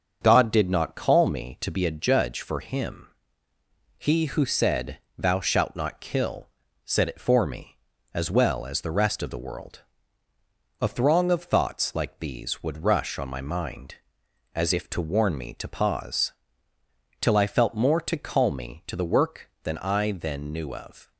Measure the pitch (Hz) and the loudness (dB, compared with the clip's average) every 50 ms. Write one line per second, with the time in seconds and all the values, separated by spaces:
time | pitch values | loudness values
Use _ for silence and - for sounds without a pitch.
0 | _ _ _ _ - 117 113 127 123 110 104 110 98 90 92 85 80 - - - | _ _ _ _ 4 6 8 8 6 6 4 4 4 4 2 2 0 0 -4 -4
1 | - - 139 170 165 104 76 64 60 64 71 _ - 92 82 95 90 85 80 78 | 2 4 6 6 6 4 0 -2 -4 -6 -8 _ -6 -4 0 0 0 0 0 -2
2 | - - 131 123 - - - - - - 80 69 - - - 139 117 - - - | 0 2 2 2 2 0 -4 -10 -6 -4 -6 -6 -4 -4 -4 -4 -4 -6 -8 -12
3 | - - _ _ _ _ _ _ _ _ _ _ _ _ _ _ _ _ _ _ | -18 -20 _ _ _ _ _ _ _ _ _ _ _ _ _ _ _ _ _ _
4 | - - 156 165 160 143 - 156 139 - - - - 98 76 64 64 65 65 - | 0 0 2 2 0 0 0 0 0 0 0 0 2 2 2 0 -4 -6 -10 -14
5 | _ _ _ - 92 90 90 95 95 - - 92 82 - - 85 78 76 - _ | _ _ _ -4 0 0 0 0 0 0 0 0 0 0 -2 -6 -6 -6 -6 _
6 | - - - 135 120 71 - - - _ _ _ _ _ _ _ _ - - - | -12 -4 -2 -2 -2 -2 -4 -8 -14 _ _ _ _ _ _ _ _ -4 0 0
7 | 92 78 - - - - 123 120 98 73 60 - - - _ _ _ _ _ _ | 0 0 -2 -4 2 4 4 4 4 2 -2 -8 -12 -16 _ _ _ _ _ _
8 | _ _ - 87 85 80 92 120 127 95 67 58 58 65 73 - - 80 80 95 | _ _ -4 -4 -2 2 2 4 4 4 2 -2 -4 -6 -6 -6 -4 -2 0 2
9 | 107 104 - - 76 69 - 62 64 65 57 60 - - - - _ _ _ _ | 2 2 0 -4 -6 -6 -6 -8 -8 -8 -10 -10 -12 -14 -18 -20 _ _ _ _
10 | _ _ _ _ _ _ _ _ _ _ _ _ _ _ _ _ 107 104 - - | _ _ _ _ _ _ _ _ _ _ _ _ _ _ _ _ -2 -2 0 2
11 | 120 143 156 175 180 180 180 165 - - - 92 69 - - - - - - 80 | 4 4 4 4 4 2 0 0 0 2 2 2 2 0 -2 -4 -6 -4 -2 -4
12 | 76 71 _ _ 82 73 65 57 55 - - - - 80 73 78 80 104 104 78 | -4 -4 _ _ -8 -6 -6 -8 -6 -8 -8 -4 -4 -6 -6 0 2 2 2 2
13 | - - - - 69 65 65 65 67 71 85 90 82 69 - - 67 - - - | 0 -4 -6 -6 -6 -6 -6 -6 -4 -4 -2 -2 -4 -4 -8 -10 -14 -16 -18 -20
14 | _ _ _ _ _ _ _ _ _ _ _ 82 85 82 - 87 - _ - 92 | _ _ _ _ _ _ _ _ _ _ _ -2 0 0 0 -2 -4 _ -4 -4
15 | 82 78 90 110 110 98 80 67 60 58 - _ - - - - 104 104 80 55 | -2 0 2 2 2 2 0 -2 -6 -8 -10 _ -10 -10 -2 -2 0 0 0 -2
16 | - - - - - - _ _ _ _ _ _ _ _ _ _ _ _ _ _ | -6 -6 -4 -4 -4 -4 _ _ _ _ _ _ _ _ _ _ _ _ _ _
17 | _ _ _ _ - 120 107 107 101 104 - - 120 - - 107 117 139 156 170 | _ _ _ _ 0 2 4 4 2 2 4 2 2 2 2 2 2 2 2 0
18 | - - 165 147 - - - 139 127 104 73 65 60 58 58 - _ - - 87 | 0 -4 -6 -6 -6 -4 0 0 2 2 0 -4 -8 -10 -12 -14 _ -8 -4 -4
19 | 90 82 92 131 156 - - - - _ _ _ _ 80 80 - - 95 101 101 | -2 2 2 2 2 0 -4 -20 -20 _ _ _ _ -6 -6 -4 -2 -2 0 0
20 | 107 107 101 85 82 78 73 71 71 73 76 82 80 69 60 57 - - - - | 0 -2 -2 -4 -4 -4 -4 -4 -6 -6 -4 -4 -6 -6 -8 -10 -12 -14 -18 -20
21 | - _ _ | -20 _ _